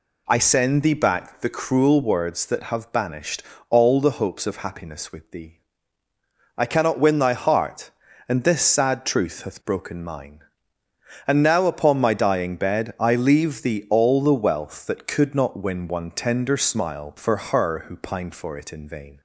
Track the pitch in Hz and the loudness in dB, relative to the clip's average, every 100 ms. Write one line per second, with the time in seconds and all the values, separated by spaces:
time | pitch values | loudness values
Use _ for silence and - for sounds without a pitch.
0 | _ _ - 120 - 135 127 143 156 147 | _ _ -2 0 2 2 4 2 2 2
1 | 107 90 - - 120 - - 131 139 147 | 2 0 -6 -8 -8 -6 -2 2 4 4
2 | 120 90 85 85 - 120 - 117 110 120 | 2 0 -2 -6 -6 -6 -4 -8 -2 -4
3 | 95 76 - - - - _ 120 120 135 | -4 -8 -10 -10 -12 -20 _ 4 6 4
4 | 139 131 101 - 107 - 95 - 85 78 | 2 0 -4 -2 -8 -6 -10 -10 -14 -14
5 | - 80 _ 87 80 _ _ _ _ _ | -14 -14 _ -14 -14 _ _ _ _ _
6 | _ _ _ _ _ - 120 165 160 131 | _ _ _ _ _ -4 0 2 2 4
7 | 151 151 131 120 - 135 73 - - _ | 4 4 2 2 2 2 0 -8 -20 _
8 | _ - - 127 147 165 - - 135 123 | _ -20 -2 2 2 2 2 2 0 -2
9 | - 123 87 - 98 - - 95 - 85 | -2 -2 -2 -6 -14 -10 -6 -6 -6 -10
10 | 85 76 71 76 _ _ _ _ _ _ | -10 -12 -14 -20 _ _ _ _ _ _
11 | _ - - 143 156 170 185 - 151 139 | _ -8 0 4 6 4 2 4 2 4
12 | 120 104 104 95 90 87 98 104 113 - | 2 2 2 2 -2 -2 -2 0 -4 -2
13 | 117 120 127 147 160 131 127 107 - 110 | 2 2 4 4 2 -4 -4 -4 0 2
14 | 117 139 143 139 104 78 76 - - 101 | 4 2 2 2 2 0 -6 -12 -8 -8
15 | - - 143 139 131 101 95 90 87 87 | -4 -2 0 0 -2 -2 -6 -6 -6 -6
16 | 85 - 120 120 127 139 - 113 85 73 | -6 -6 -4 -2 -2 -2 -2 -2 -4 -6
17 | 73 - - 104 - 131 90 80 - 90 | -12 -6 -2 -2 0 0 0 -4 -8 -14
18 | - 95 87 - 82 73 - 78 76 78 | -8 -8 -8 -10 -10 -10 -12 -14 -14 -14
19 | 71 71 | -16 -20